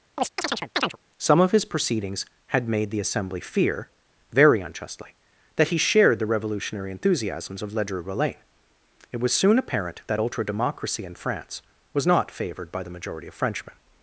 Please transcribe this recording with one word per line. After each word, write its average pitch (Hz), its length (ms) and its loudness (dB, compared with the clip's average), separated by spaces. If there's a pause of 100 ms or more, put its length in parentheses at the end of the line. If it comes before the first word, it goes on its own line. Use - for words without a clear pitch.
(1160)
Some 156 220 4
of 185 120 4
his 214 120 4
proceedings 101 600 -2 (220)
had 120 200 0
made 107 220 0
the 107 100 -2
Assembly 95 400 -2
fear 104 480 0 (440)
(very 123 300 6
unjustly) - 540 -12 (420)
that 156 100 4
he 170 100 0
shared 151 420 4
the 110 60 0
revolutionary 104 640 -4
enthusiasms 98 720 -2
of 104 120 -6
Ledru 98 280 -2
Rollin. 104 340 -2 (760)
It 117 80 -6
was 120 140 0
soon 214 260 4
apparent 90 480 -4
that 107 140 0
ultra 113 260 -2
democracy 110 600 -4
in 87 100 -10
France - 480 -8 (300)
was 139 120 0
not 160 260 4
favored 87 400 -6
by 92 120 -6
the 90 80 -8
majority 85 360 -8
of - 80 -16
Frenchmen. - 400 -4 (280)